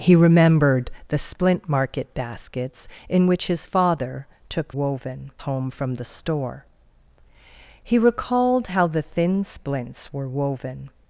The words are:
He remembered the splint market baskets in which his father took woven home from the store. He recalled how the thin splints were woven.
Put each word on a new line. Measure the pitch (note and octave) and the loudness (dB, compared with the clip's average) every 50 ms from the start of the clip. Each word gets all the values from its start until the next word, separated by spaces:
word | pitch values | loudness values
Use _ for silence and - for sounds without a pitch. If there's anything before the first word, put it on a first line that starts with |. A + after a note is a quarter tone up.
He | - F3+ F3+ | 6 6 6
remembered | E3 E3+ E3+ E3 E3+ E3 E3 E3 D#3 D3 C#3+ C3 B2+ B2 - - - - - | 8 8 8 8 8 6 6 6 6 4 4 2 0 -2 -6 -12 -14 -8 -6
the | D3+ C#3+ | -4 -4
splint | - - - - F3+ F#3 F3+ - - E3+ | -4 -6 -4 0 0 0 0 0 -2 -2
market | D3 C3+ C3+ - - C3+ B2 _ _ | -2 0 -2 -2 -4 -8 -10 _ _
baskets | - B2 A#2 A2+ - - - - B2 B2 C3 _ - - - - - - | -8 -8 -8 -10 -14 -16 -10 -8 -8 -8 -8 _ -16 -20 -20 -20 -20 -8
in | - - F#3 F3+ | 0 2 2 4
which | F3+ F3+ F3+ - | 4 2 0 0
his | - F3 E3 - | -4 -4 -4 -4
father | - - F#3+ F#3 F3+ E3+ C#3 C3 B2+ C3 C3 C#3 - - _ _ - | -2 0 2 2 2 2 0 -4 -8 -8 -12 -14 -16 -20 _ _ -8
took | - E3 D3+ - | -6 -6 -6 -4
woven | - C#3 C#3+ C#3 C#3 B2+ - B2+ B2+ C3+ C3+ C#3 _ - | -4 -4 -2 -2 -2 -4 -8 -10 -10 -10 -14 -16 _ -10
home | - D3 C3+ C3 C3 C3 | -6 -4 -4 -4 -4 -6
from | - - C#3 B2+ B2+ | -6 -6 -6 -4 -4
the | A#2+ - | -6 -8
store. | - - - - - D#3 D3 C3+ A#2+ B2+ C3+ - _ _ _ _ _ _ _ _ _ _ _ - _ _ _ - - - - - - - _ - | -12 -12 -8 -4 -4 -4 -2 -4 -6 -8 -12 -20 _ _ _ _ _ _ _ _ _ _ _ -20 _ _ _ -20 -20 -20 -20 -20 -20 -20 _ -4
He | - A#3+ A#3+ | 0 2 4
recalled | A3 A#3+ A3+ - - - B3+ B3 B3 B3 B3+ B3+ A3+ | 4 4 2 2 -4 -2 0 2 2 2 2 0 -2
how | - F3+ G3 F3 | -2 0 0 2
the | E3+ D#3 D#3+ D3 | 2 0 -4 -4
thin | - - F3 E3+ F3+ F#3+ G3 G3+ | -2 -2 0 0 0 0 -2 -2
splints | - - - - C#3 C#3 C3+ A#2+ B2+ B2+ - - - - | -4 -8 -10 -6 -6 -6 -4 -6 -8 -12 -14 -14 -10 -8
were | C#3 C3+ C3 | -8 -8 -6
woven. | B2+ C#3 C#3 C#3 C#3 B2+ - C3 C3 C3+ C3+ C#3 _ _ _ | -4 -4 -2 -2 -4 -6 -8 -12 -12 -12 -16 -18 _ _ _